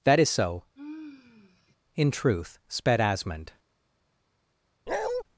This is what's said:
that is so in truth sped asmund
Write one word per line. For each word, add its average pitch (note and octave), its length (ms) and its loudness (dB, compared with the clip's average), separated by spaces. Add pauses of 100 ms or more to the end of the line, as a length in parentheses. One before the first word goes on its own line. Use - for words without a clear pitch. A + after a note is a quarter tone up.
that C#3+ 160 6
is D#3 100 6
so F2+ 340 -2 (1300)
in D3 160 2
truth F#2 560 -2
sped A#2+ 320 0
asmund F#2+ 540 -2 (1900)